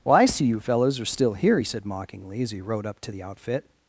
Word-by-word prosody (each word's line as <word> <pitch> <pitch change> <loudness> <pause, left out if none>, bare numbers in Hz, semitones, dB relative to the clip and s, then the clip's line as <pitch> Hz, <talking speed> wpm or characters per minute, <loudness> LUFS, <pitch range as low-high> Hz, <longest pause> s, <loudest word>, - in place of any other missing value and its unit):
"Well, - - +6
I 245 - +9
see 230 - +2
you 115 -3 +1
fellows 125 +4 +1
are 115 - -7
still 120 0 +1
here," 205 - +3
he - - +1
said 115 -4 -5
mockingly 95 +3 -8
as 120 - -4
he 100 -3 -10
rode 110 +2 -5
up 105 0 -9
to 110 +1 -10
the 95 -3 -11
outfit. 95 +1 -7
110 Hz, 280 wpm, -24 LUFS, 100-125 Hz, -, I